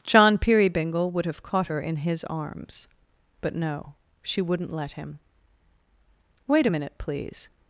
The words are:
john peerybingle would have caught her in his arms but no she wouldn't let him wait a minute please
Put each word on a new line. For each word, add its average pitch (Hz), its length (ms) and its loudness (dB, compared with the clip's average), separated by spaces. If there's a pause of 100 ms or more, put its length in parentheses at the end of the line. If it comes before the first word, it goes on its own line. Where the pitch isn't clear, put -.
john 214 360 6
peerybingle 180 720 2
would 175 160 -2
have 160 160 -8
caught 185 240 -2
her 151 160 -4
in 165 160 -4
his 165 280 -2
arms - 640 -10 (540)
but - 120 -4
no 156 420 -6 (280)
she - 180 -4
wouldn't 175 320 -2
let 151 200 -6
him 147 260 -14 (1300)
wait 294 200 4
a 185 80 2
minute 147 240 -6
please - 500 -8 (220)